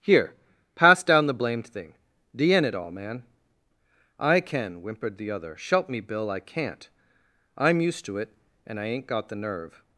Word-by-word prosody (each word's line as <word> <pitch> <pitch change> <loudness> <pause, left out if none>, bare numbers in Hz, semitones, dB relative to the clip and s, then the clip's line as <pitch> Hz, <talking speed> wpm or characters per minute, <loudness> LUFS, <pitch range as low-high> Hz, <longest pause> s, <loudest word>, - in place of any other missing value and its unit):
"Here, - - +5 0.4
pass 180 +2 +8
down 155 -4 +6
the 140 - 0
blamed 120 -2 -4
thing... - - -13 0.4
d 160 +7 +4
n 180 -6 +5
it 125 - -3
all, 85 -1 -7
man!" 105 +7 -11 0.9
"I 165 +5 +4
can!" 120 - -6
whimpered 110 -1 -9
the 105 0 -8
other. 85 -7 -8
"S'help 185 - 0
me, 125 -3 -5
Bill, 110 0 -6
I 95 -1 -5
can't.... - - -8 0.7
I'm 165 +5 +3
used 170 0 -2
to 100 0 -8
it, 105 0 -8 0.3
and 110 -2 -11
I 105 - -6
ain't 125 +3 -6
got 110 -3 -4
the 110 - -10
nerve." 100 -6 -9
115 Hz, 185 wpm, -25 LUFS, 105-155 Hz, 0.9 s, pass